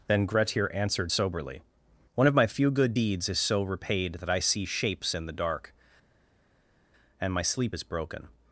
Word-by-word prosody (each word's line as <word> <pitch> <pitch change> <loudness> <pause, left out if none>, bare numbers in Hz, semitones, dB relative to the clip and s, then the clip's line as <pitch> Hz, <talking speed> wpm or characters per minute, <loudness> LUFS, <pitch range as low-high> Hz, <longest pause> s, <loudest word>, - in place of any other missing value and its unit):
Then 105 -1 +3
Grettir 110 0 +1
answered 100 -3 -1
soberly: 85 -6 -2 0.5
"One 125 +3 +5
of 145 - +5
my 115 - +7
few 140 +6 +1
good 135 -4 +2
deeds 100 -5 0
is 95 - -1
so 100 -3 +2
repaid 95 -2 -3
that 90 +1 -11
I 90 0 +2
see 100 0 +2
shapes - - -1
in 80 -2 -5
the 80 - -9
dark, 85 +1 -4 1.5
and 95 0 -2
my 90 -1 -1
sleep 120 +6 0
is - - -6
broken. 85 -3 -8
100 Hz, 175 wpm, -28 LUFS, 90-110 Hz, 1.5 s, my